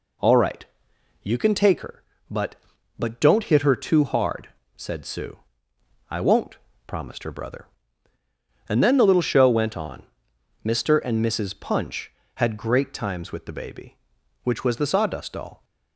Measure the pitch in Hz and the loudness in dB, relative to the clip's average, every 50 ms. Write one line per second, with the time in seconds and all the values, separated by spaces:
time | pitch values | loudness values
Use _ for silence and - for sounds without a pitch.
0 | _ _ _ _ - 110 127 123 101 - - - - _ _ _ _ _ _ _ | _ _ _ _ 2 4 4 4 4 2 -2 -10 -18 _ _ _ _ _ _ _
1 | _ _ _ _ _ 101 117 120 - 220 208 - 196 202 185 - - - - _ | _ _ _ _ _ -4 -2 2 2 2 2 4 4 4 4 2 -2 -16 -16 _
2 | _ _ _ _ _ _ 107 107 101 - - _ _ _ _ _ _ _ _ - | _ _ _ _ _ _ -4 -4 -4 -4 -6 _ _ _ _ _ _ _ _ -4
3 | 120 113 113 _ - 143 185 226 - - 160 143 139 143 127 - - - 160 151 | -4 -4 -2 _ 4 4 4 4 2 2 2 4 4 2 0 0 0 2 2 2
4 | 147 131 - 120 104 85 - - - - _ _ _ _ _ - - - 85 78 | 2 2 0 -2 0 -2 -4 -6 -12 -18 _ _ _ _ _ -14 -8 -8 -8 -8
5 | 71 - - 87 73 - - _ _ _ _ _ _ _ _ _ _ _ _ _ | -8 -10 -8 -8 -8 -8 -10 _ _ _ _ _ _ _ _ _ _ _ _ _
6 | _ _ 82 87 92 143 214 240 - - - _ _ _ _ _ _ - - 82 | _ _ -6 -2 2 2 2 2 0 -6 -18 _ _ _ _ _ _ -8 -8 -8
7 | 73 - - - - 82 76 - - - - - - _ _ _ _ _ _ _ | -8 -10 -12 -10 -10 -10 -8 -8 -10 -10 -12 -14 -18 _ _ _ _ _ _ _
8 | _ _ _ _ _ _ _ _ _ _ _ _ _ - - 117 - 233 302 269 | _ _ _ _ _ _ _ _ _ _ _ _ _ -2 2 2 4 4 4 4
9 | 240 196 190 180 160 - - 139 131 127 117 113 110 110 - 92 78 73 64 - | 6 6 4 4 2 2 4 6 6 6 6 2 0 -2 -4 -8 -8 -8 -10 -14
10 | - _ _ _ _ _ _ _ _ _ _ _ _ 110 117 - - - 151 151 | -18 _ _ _ _ _ _ _ _ _ _ _ _ -2 -2 -2 2 2 2 2
11 | - 127 113 110 113 113 110 - 104 95 - _ - - 220 151 90 65 - - | 2 0 0 0 0 0 -2 -2 -6 -6 -8 _ -6 -2 -2 -2 -2 -4 -8 -12
12 | - - _ _ _ _ _ - 131 117 107 104 - 113 120 131 143 - - - | -12 -14 _ _ _ _ _ -2 -2 -2 -2 -4 -2 0 2 2 0 -2 -6 -6
13 | 120 101 92 87 85 - - 82 _ - 78 71 73 67 - - - - _ _ | -4 -4 -4 -6 -6 -8 -10 -10 _ -10 -10 -10 -10 -10 -12 -14 -18 -18 _ _
14 | _ _ _ _ _ _ _ _ _ 123 120 - - 123 117 - 151 143 - 196 | _ _ _ _ _ _ _ _ _ -2 -2 0 -2 -2 -2 0 -2 0 0 0
15 | 220 180 - 73 - - - 85 - - - _ _ _ _ _ _ _ _ | 0 -2 -4 -8 -10 -10 -10 -10 -10 -12 -16 _ _ _ _ _ _ _ _